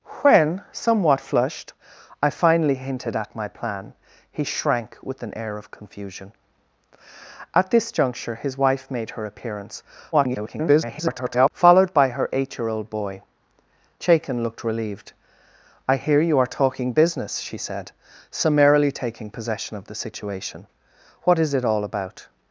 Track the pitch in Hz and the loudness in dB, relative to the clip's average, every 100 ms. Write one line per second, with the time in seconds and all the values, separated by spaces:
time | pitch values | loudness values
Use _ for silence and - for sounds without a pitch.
0 | - - 285 208 151 185 - - - 226 | -18 2 6 6 4 -2 -10 -6 0 2
1 | 165 135 - 131 131 - - _ _ - | 2 2 2 0 0 -4 -18 _ _ -20
2 | - - 147 - 170 165 156 131 131 131 | -20 -2 -2 2 2 4 2 0 -4 -6
3 | - 110 107 113 104 - 117 98 110 - | -4 -6 -6 -8 -8 -6 -6 -6 -10 -18
4 | _ _ _ - 143 - 151 120 113 - | _ _ _ -6 -6 -2 0 -2 -4 -12
5 | - 135 110 - 110 104 - - 104 - | -10 -8 -8 -8 -8 -8 -12 -18 -16 -10
6 | 101 - 98 _ _ _ _ _ _ _ | -10 -10 -16 _ _ _ _ _ _ _
7 | - - - - - - - 233 - - | -20 -20 -20 -20 0 0 4 2 2 0
8 | 131 - - 113 143 131 135 135 - 127 | 0 -2 -10 -6 -6 0 0 0 -4 -8
9 | 110 - 107 - 120 104 101 - _ - | -6 -8 -10 -8 -8 -8 -10 -16 _ -20
10 | - 156 135 117 107 - 151 151 127 - | -2 0 2 -2 -6 -4 4 4 2 -4
11 | 165 - 127 123 135 - 175 180 190 147 | -6 -4 -2 2 2 6 6 6 4 2
12 | 135 123 131 135 131 - 113 110 107 107 | 2 0 -2 -2 -4 -4 -4 -4 -6 -6
13 | 101 98 _ _ _ _ _ _ _ _ | -6 -8 _ _ _ _ _ _ _ _
14 | - 165 - 123 117 - 117 113 110 98 | 2 2 2 -4 -4 -4 -4 -4 -4 -8
15 | - _ _ _ _ _ _ _ - 135 | -14 _ _ _ _ _ _ _ -2 -2
16 | 151 147 165 143 123 - 135 - 127 120 | 2 2 4 2 2 2 0 0 0 4
17 | 170 147 104 - - 107 - 98 95 _ | 2 2 -6 -8 -10 -10 -8 -8 -10 _
18 | _ - _ - 160 147 143 147 147 - | _ -20 _ -2 2 4 6 6 2 -2
19 | 120 - 107 117 110 107 - 107 95 95 | -8 -6 -12 -8 -6 -6 -6 -10 -10 -10
20 | 113 - 104 95 - 85 101 _ _ _ | -10 -8 -8 -6 -8 -12 -18 _ _ _
21 | _ _ - 165 156 139 120 107 104 107 | _ _ 0 2 2 0 2 0 -2 -4
22 | 92 - - _ _ | -6 -10 -20 _ _